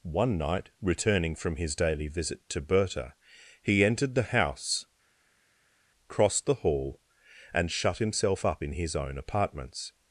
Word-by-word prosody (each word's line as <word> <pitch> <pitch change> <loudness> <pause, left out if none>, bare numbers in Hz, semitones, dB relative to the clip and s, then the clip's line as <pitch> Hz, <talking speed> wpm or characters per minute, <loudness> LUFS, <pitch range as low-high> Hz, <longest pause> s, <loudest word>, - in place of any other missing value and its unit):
One 95 +8 +1
night, 80 -4 -2
returning 85 -2 +2
from 80 0 -4
his 80 -4 -2
daily 75 -2 0
visit 75 - -5
to - - -3
Berta, 95 +6 +1 0.5
he 100 -1 +5
entered 125 +5 +2
the 130 -5 +1
house, - - +2 1.2
crossed - - +3
the - - +1
hall, 70 -1 -1 0.5
and 85 0 +1
shut 90 +2 +1
himself 110 -3 +1
up - - -1
in 70 0 -5
his 85 -3 -4
own 70 -1 -4
apartments. - - -4
85 Hz, 145 wpm, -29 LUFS, 75-100 Hz, 1.2 s, he